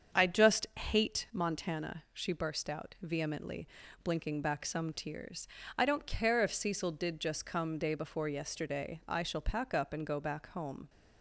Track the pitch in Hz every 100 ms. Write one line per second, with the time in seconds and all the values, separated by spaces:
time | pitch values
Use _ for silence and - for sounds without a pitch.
0 | - - 185 196 214 - - - - 214
1 | 220 - - 185 170 156 - 156 156 165
2 | - - - 165 160 147 - 151 - -
3 | 165 160 156 151 - - - - - -
4 | - 165 156 147 151 147 - 165 160 151
5 | 156 151 - 170 - - - - 254 285
6 | - - 226 240 196 - 208 196 180 151
7 | 175 160 160 151 - 175 160 156 156 151
8 | 156 165 151 143 147 - 160 143 - 160
9 | - 165 170 156 - 220 254 165 139 151
10 | 156 147 151 151 - 180 151 - - -
11 | - -